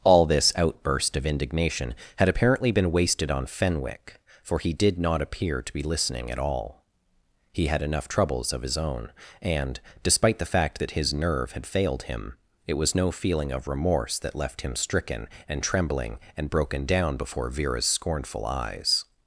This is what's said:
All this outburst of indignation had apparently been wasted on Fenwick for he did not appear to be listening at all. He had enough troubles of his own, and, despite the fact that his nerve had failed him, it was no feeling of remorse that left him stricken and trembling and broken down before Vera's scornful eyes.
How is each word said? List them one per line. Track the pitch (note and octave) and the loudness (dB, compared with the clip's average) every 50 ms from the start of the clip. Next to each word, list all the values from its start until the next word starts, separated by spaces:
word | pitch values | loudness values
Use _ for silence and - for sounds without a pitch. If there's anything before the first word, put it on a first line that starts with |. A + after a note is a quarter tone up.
| _ | _
All | F#2+ F#2 F2 E2+ | 10 8 10 8
this | D#2 D#2 D2 - - - | 6 4 4 4 4 4
outburst | F#2 E2+ D#2+ - - _ C#2+ C2+ C2 - - - | 4 2 2 0 -2 _ -2 0 0 0 -2 -2
of | D2+ C2+ | -2 -2
indignation | D2+ D2+ C#2 C#2+ C#2 D#2+ D#2+ E2 D#2+ - - C#2 B1+ - - - - - | 0 0 -2 -2 -2 0 0 0 0 -2 -4 -6 -6 -8 -10 -14 -20 2
had | - - | 4 4
apparently | F#2 - - A#2+ B2 C3+ - - B2 | 4 6 4 4 4 4 4 2 2
been | G2+ G#2+ F#2+ E2+ | 4 4 2 4
wasted | D#2+ F2 F2+ - - - D#2+ C#2 | 4 4 4 4 2 -2 0 -2
on | C#2 C2+ C2 | -2 -2 -4
Fenwick | - - - F#2+ F#2 E2+ D2 C2 B1 - - _ - - _ _ _ - _ _ | -6 -4 -2 0 0 0 -2 -4 -6 -10 -12 _ -20 -20 _ _ _ -20 _ _
for | - F2 | -2 -2
he | D2+ - F2 D#2+ | 0 0 -2 0
did | - G#2 G#2 F2 | 4 2 2 4
not | F2 E2+ E2+ E2 D#2 | 2 0 0 2 0
appear | D2 - - - - E2+ C#2+ B1+ | 0 -4 -4 -4 -4 -2 -2 -4
to | - - - | -6 -6 -8
be | D2+ C#2+ | -6 -4
listening | D2+ E2 D#2 - - C2 A#1+ A#1+ A#1+ | -4 -2 -2 -2 -4 -4 -6 -8 -8
at | A#1+ B1 | -6 -4
all. | C2+ D2 C2+ B1 G#1+ G#1 - _ _ _ _ _ _ _ _ _ _ _ _ _ _ _ _ | -2 -2 -2 -4 -6 -10 -14 _ _ _ _ _ _ _ _ _ _ _ _ _ _ _ _
He | - E2 | -2 0
had | D2 D#2 C#2+ D2 | 0 0 0 0
enough | D2 D2+ D2 - - | -2 -2 -4 -4 -2
troubles | - - G2 D2 C2+ B1 A#1 - C#2+ | 0 0 2 2 0 -4 -4 -4 -6
of | B1 | -4
his | B1 B1+ - D#2+ | -4 -4 -4 -2
own, | D#2+ D#2 C2 A#1 A1 - - - - - - - | -2 -2 -4 -6 -8 -10 -16 -20 -20 -20 -18 -8
and, | - F2 E2 D2 C2+ C2 B1 - - - - - - | -4 -2 -2 0 -2 -4 -6 -8 -12 -20 -20 -4 0
despite | - - - - A2+ G#2+ | 0 2 4 4 4 4
the | - E2+ | 2 -2
fact | - - F#2 D#2+ C#2+ - | 0 2 2 2 2 0
that | - - - | -4 -6 -4
his | - E2 D2+ C#2 | -2 -2 -2 0
nerve | C#2+ D2 D#2+ F2 D2+ C2 B1 - - | 0 0 0 0 0 0 -2 -4 -6
had | C2+ - | -10 -10
failed | - - F#2+ G2 E2 C2+ B1 - | -2 0 0 0 2 0 -4 -6
him, | - C2 A1+ G1+ G#1+ - _ _ _ _ _ _ | -8 -8 -8 -8 -10 -14 _ _ _ _ _ _
it | - D#2 | -4 -2
was | C#2+ D#2 - - | 0 0 2 2
no | F#2 F#2 F2+ | 2 2 2
feeling | - - - F#2+ E2+ D#2 D2 C#2 | 0 -2 -2 0 0 0 0 -2
of | B1+ C2 C2 | -4 -4 -4
remorse | C#2 C#2 C#2 D#2+ F2+ F2 C#2 A1+ - - - | -4 -4 0 2 2 2 2 2 -2 -6 -6
that | - - - | -6 -6 -4
left | D2 D2 C2+ - - | -4 -4 -4 -6 -6
him | - C#2+ B1 | -6 -6 -4
stricken | - - - - F2+ - - C2 A1 G#1+ - - - - | -4 -4 0 -2 -2 -2 -2 -6 -8 -8 -12 -14 -20 -10
and | - D2 C#2 C2 | -6 -6 -4 -2
trembling | - - F#2+ F2 C#2+ C#2+ C2+ A#1+ A1 A1+ - - - _ | 0 0 0 2 2 0 -2 -4 -6 -8 -12 -16 -12 _
and | - D2+ C#2+ | -6 -6 0
broken | - D#2+ D2 - - C#2 C#2 | 0 0 0 0 -2 -4 0
down | C#2 F2+ F#2 F2+ D#2 C#2 | 2 2 2 2 0 0
before | B1+ - - - C#2+ A#1+ B1 | -2 -6 -6 -4 -6 -4 -4
Vera's | B1+ D2 D2 C2+ A#1+ B1 A#1+ | -2 -2 -2 -2 -2 -2 0
scornful | - - - - F2 D#2+ D2 C2 - - A1 G#1+ | 0 -2 -2 -2 -2 -4 -4 -6 -6 -8 -6 -6
eyes. | A1+ C2 C2 A#1 G#1+ G1+ - - - - - - _ _ _ _ | -4 -4 -4 -4 -6 -8 -6 -2 -2 -2 -2 -4 _ _ _ _